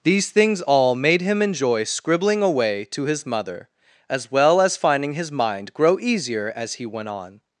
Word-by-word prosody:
These 185 +4 +2
things 215 -2 +3
all 135 -5 +3
made 155 +8 +3
him 205 +3 0
enjoy 135 - 0
scribbling 195 - 0
away 105 - 0
to 145 - -6
his 150 +1 -3
mother, 115 -6 -7 0.4
as 130 -2 -5
well 150 +6 +5
as 190 0 +3
finding 145 -5 0
his 165 0 -7
mind 110 -7 -4
grow 165 +5 +3
easier 120 - -3
as 115 -2 -7
he 125 -3 -10
went 110 -1 -10
on. 100 0 -12
145 Hz, 180 wpm, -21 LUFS, 115-185 Hz, 0.4 s, well